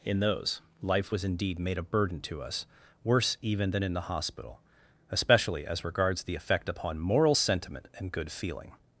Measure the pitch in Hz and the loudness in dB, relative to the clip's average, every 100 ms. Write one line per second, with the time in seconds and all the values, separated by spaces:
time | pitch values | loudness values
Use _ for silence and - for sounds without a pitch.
0 | - 98 104 95 - - - _ 95 95 | 0 2 2 2 -2 -6 -12 _ 2 2
1 | 98 104 98 87 98 87 90 87 85 110 | 2 0 0 0 -2 -2 -2 -2 0 2
2 | 98 82 - 78 64 - - - - _ | 2 -2 -6 -8 -6 -8 -10 -20 -20 _
3 | 113 123 - - 113 104 98 98 98 87 | 2 2 2 -2 -2 0 0 0 0 -2
4 | 85 85 - - 60 - _ _ _ _ | -2 -4 -4 -8 -14 -16 _ _ _ _
5 | _ - - 117 - 80 71 85 85 87 | _ -4 6 6 6 -4 -4 -4 -4 0
6 | 95 92 - 80 - 92 - - 87 80 | 0 0 -4 -8 0 0 0 -6 -4 -2
7 | 87 120 156 143 - 92 - 73 - - | 0 4 4 4 2 0 -2 -12 -12 -10
8 | 92 85 78 - 90 62 - - _ _ | -6 -4 -6 -6 -6 -6 -12 -20 _ _